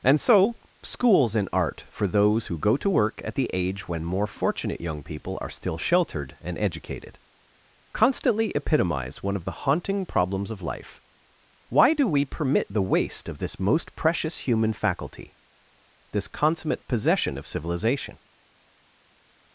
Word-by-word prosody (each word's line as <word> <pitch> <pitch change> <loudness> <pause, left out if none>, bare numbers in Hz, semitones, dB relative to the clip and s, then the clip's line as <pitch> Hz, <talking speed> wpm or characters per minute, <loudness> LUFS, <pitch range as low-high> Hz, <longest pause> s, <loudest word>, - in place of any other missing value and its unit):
And 140 +4 +5
so 220 +3 +5 0.3
schools 165 - +4
in 100 -3 +1
art - - -1
for 105 - -2
those 105 +3 +3
who 85 - -4
go 105 +9 +3
to 200 - -1
work 110 - +1
at 110 - -5
the 130 -3 0
age 95 +1 -2
when 85 -1 -3
more 95 +4 -1
fortunate 105 - -2
young 80 -4 -5
people 75 0 -7
are - - -5
still 80 - -4
sheltered 90 - 0
and - - -6
educated, - - -5 0.7
constantly 225 -2 +2
epitomize 85 - -1
one 100 0 -1
of 90 -4 -5
the - - -7
haunting 185 +7 +1
problems 95 - -1
of 105 -4 -7
life; 85 - -8 0.7
why 310 - +6
do 290 -5 +2
we 145 -6 +2
permit 145 0 0
the 100 -2 0
waste - - +1
of - - -7
this - - -4
most 105 - +1
precious 160 -1 -1
human 110 -2 +2
faculty, 110 - -4 0.8
this 105 -2 +1
consummate 155 +1 -1
possession 120 -5 +1
of - - -8
civilization? 85 - -2
110 Hz, 155 wpm, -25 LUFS, 95-160 Hz, 0.8 s, why